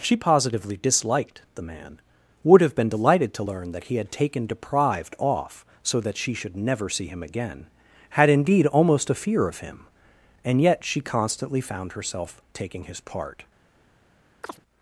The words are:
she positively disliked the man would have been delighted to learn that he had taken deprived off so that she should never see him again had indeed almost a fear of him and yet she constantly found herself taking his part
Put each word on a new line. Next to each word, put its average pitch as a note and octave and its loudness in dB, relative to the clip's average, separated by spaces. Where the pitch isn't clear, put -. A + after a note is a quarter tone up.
she - 2
positively A#2 0
disliked - -2
the F#2+ -12
man D2+ -14
would F3 10
have D#3 2
been A2+ 0
delighted A#2 2
to A2 -4
learn F#2 -6
that F2 -10
he B2 -6
had G#2 -6
taken C#3+ -2
deprived A2+ -2
off A#2 -4
so - -2
that G#2 -6
she B2+ -6
should G2 -10
never G#2+ -4
see F2+ -6
him F2 -12
again E2+ -10
had D3 6
indeed D3 4
almost D3+ 4
a B2+ 2
fear G3 0
of D#2+ -8
him - -14
and B2+ 2
yet E3 2
she - -4
constantly B2+ -4
found F#2 -10
herself - -10
taking F2+ -10
his - -14
part - -10